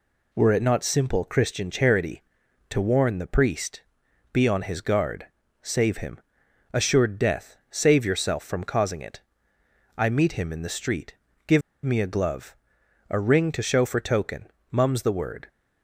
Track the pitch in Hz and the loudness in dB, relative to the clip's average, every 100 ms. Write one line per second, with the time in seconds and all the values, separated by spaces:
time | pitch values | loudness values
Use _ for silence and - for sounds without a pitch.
0 | _ _ _ - 113 104 123 120 - 147 | _ _ _ 0 2 4 2 0 0 -2
1 | 131 98 87 - 113 - 92 - 131 104 | 0 -2 0 0 0 -2 -8 2 4 4
2 | 82 - _ _ _ _ _ 107 101 127 | 0 -10 _ _ _ _ _ -2 2 2
3 | 131 95 87 139 131 80 - - _ _ | 2 -2 0 2 2 0 -10 -12 _ _
4 | _ _ _ 127 123 98 92 85 - 104 | _ _ _ 2 2 2 -4 -6 0 0
5 | 76 55 - _ _ _ - - 113 - | 0 -6 -14 _ _ _ -6 0 0 0
6 | 71 58 _ _ _ _ _ 123 - 139 | -8 -12 _ _ _ _ _ -4 2 4
7 | 117 101 117 71 - _ _ - 151 147 | 2 0 -2 -2 -8 _ _ 2 4 4
8 | 110 92 - 82 - 92 90 120 101 85 | 2 -2 -2 -4 -6 -8 -4 -2 -2 -4
9 | 58 - _ _ _ _ _ _ _ - | -14 -16 _ _ _ _ _ _ _ -4
10 | 113 123 160 - 85 80 85 - - 90 | -2 2 0 0 -6 -6 -8 -6 -4 -4
11 | - _ _ _ - 156 - _ 131 120 | -6 _ _ _ 2 2 2 _ -2 0
12 | 95 98 87 67 - _ _ _ _ _ | 0 -2 -2 -4 -12 _ _ _ _ _
13 | _ 104 104 156 165 151 - 131 127 120 | _ -2 4 4 2 -4 0 0 2 -2
14 | - 110 - - - _ _ 120 131 127 | 0 -2 -2 -10 -16 _ _ 0 0 0
15 | 117 95 67 - - _ _ _ | -2 -2 -6 -10 -18 _ _ _